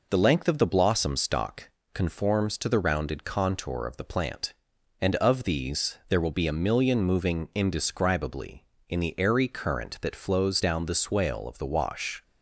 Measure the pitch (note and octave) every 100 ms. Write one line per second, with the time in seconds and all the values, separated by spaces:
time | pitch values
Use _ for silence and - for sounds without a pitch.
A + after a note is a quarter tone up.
0 | _ F#2+ G#2+ D#3 - D3+ F#2+ F#2 F#2 A2
1 | D2+ C#2 - C2+ G#1 - - _ _ -
2 | F2 - G2+ G#2+ G#2+ - A#2 A2+ E2+ D2+
3 | D2+ D2 - - F#2+ F#2+ - B1 A#1 B1+
4 | C2 F#2 D#2+ - - - _ _ _ _
5 | F#2+ - A#2 C3 G#2+ D2 C2 D2 - -
6 | - F2+ E2 E2+ D#2+ D2+ F#2 A#2+ C3 A#2+
7 | F#2 F#2 F2+ E2 D#2+ G#2 G2 D#2+ - -
8 | F#2 F2 C#2 C2+ G1+ - _ _ _ F2
9 | E2+ - F#2+ B2 C3 - - C2 A1+ -
10 | - - - F#2 F#2+ F#2 F2+ E2 E2 E2
11 | - G#2 E2+ A1 A1+ - C#2 D#2 B1 -
12 | - - _ _